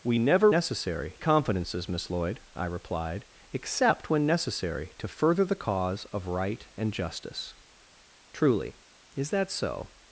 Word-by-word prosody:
"We 120 0 +3
never 185 - +7
necessary 170 -4 0
confidences, 100 - +2
Miss 90 -1 -4
Lloyd," 90 +5 -2
I 90 - -3
replied, 85 -2 -5 0.3
"except - - +2
when 150 -2 +4
necessary 165 +2 -1
to - - -6
further 170 +5 +3
the 200 +1 0
cause 95 - -2
of 100 -3 -7
right 95 +5 -3
and 110 -1 -1
justice." - - -6 0.8
"Truly? - - +2 0.3
Is 140 +2 -2
that 195 -1 +1
so?" - - -4
110 Hz, 135 wpm, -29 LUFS, -, 0.8 s, never